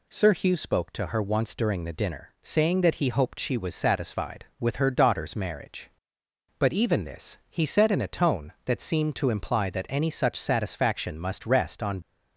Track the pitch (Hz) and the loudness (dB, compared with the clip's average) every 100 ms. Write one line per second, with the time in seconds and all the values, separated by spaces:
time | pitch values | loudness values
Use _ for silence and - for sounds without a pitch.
0 | _ - 208 185 185 180 - 98 85 - | _ 4 4 6 2 0 0 0 0 -6
1 | 87 113 101 107 113 - 110 92 82 80 | -2 -2 0 0 -2 -2 -2 0 -4 -2
2 | 98 73 - _ - - 160 185 175 - | -4 -4 -12 _ -2 0 2 4 2 2
3 | 135 127 131 - - 123 90 92 123 101 | -2 2 0 -2 -4 -2 -2 0 2 0
4 | 101 - 78 - - _ 117 - 135 131 | -2 -6 -6 -10 -18 _ -2 2 0 4
5 | 131 90 80 107 92 76 - - - _ | 4 2 -4 -4 -4 -6 -10 -16 -16 _
6 | _ _ _ _ _ _ 135 170 226 139 | _ _ _ _ _ _ 0 2 2 2
7 | 76 - - - _ - 156 - 214 170 | 0 -8 -10 -10 _ -2 2 4 4 2
8 | 98 - 175 92 76 - - 120 - 156 | -2 0 2 0 -6 -10 -4 -2 0 0
9 | 156 - 135 104 - 117 95 92 - 139 | 0 0 0 0 0 0 0 -2 -4 -2
10 | 160 - 127 - - 120 107 - 120 - | -2 0 -2 0 0 0 0 0 0 0
11 | 107 80 90 - 110 127 90 - 104 95 | -6 -4 -4 -4 2 2 2 -4 -4 -4
12 | - _ _ | -8 _ _